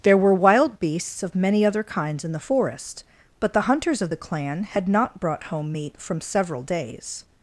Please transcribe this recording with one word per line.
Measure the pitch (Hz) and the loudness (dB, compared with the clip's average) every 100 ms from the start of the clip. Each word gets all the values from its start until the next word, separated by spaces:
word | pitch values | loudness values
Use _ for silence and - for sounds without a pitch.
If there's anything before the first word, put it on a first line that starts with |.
There | 208 196 | 6 6
were | 196 | 6
wild | 190 190 220 302 220 | 6 6 6 2 0
beasts | 160 165 - - | -4 -2 -6 -8
of | 185 | -4
many | 185 190 214 | 0 2 4
other | 208 208 | 2 0
kinds | 214 - 151 151 | -4 -4 -4 -4
in | 165 | -6
the | 160 | -8
forest, | - 262 170 - - - - _ _ _ | 0 0 0 -4 -14 -16 -20 _ _ _
but | 214 | 0
the | 208 | 2
hunters | - 277 339 277 | 2 2 2 -2
of | 170 | -2
the | 160 | -4
clan | - 156 139 156 | -6 -6 -4 -6
had | 208 202 185 | -4 -2 2
not | 202 240 - | 2 2 -2
brought | 170 147 | -4 -4
home | - 156 151 | -6 -6 -4
meat | 156 147 - | -6 -8 -12
from | - 165 | -8 -6
several | - 202 180 131 | -2 -2 -2 -6
days. | 131 175 120 - - - _ _ | -4 -4 -4 -12 -14 -16 _ _